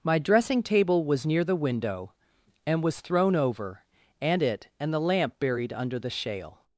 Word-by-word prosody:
My 160 0 +3
dressing 225 - +3
table 200 -5 +3
was 145 -2 -1
near 160 +2 +2
the 185 +1 0
window 115 - -3 0.5
and 160 +2 0
was 165 -2 -1
thrown 180 +2 +2
over 105 - -2 0.3
and 165 +5 +1
it - - -1
and 150 +2 -3
the 155 - +1
lamp 175 +2 0
buried 120 -3 -2
under 125 0 -4
the 125 - -6
shale. 100 -5 -6
155 Hz, 175 wpm, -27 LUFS, 125-180 Hz, 0.5 s, My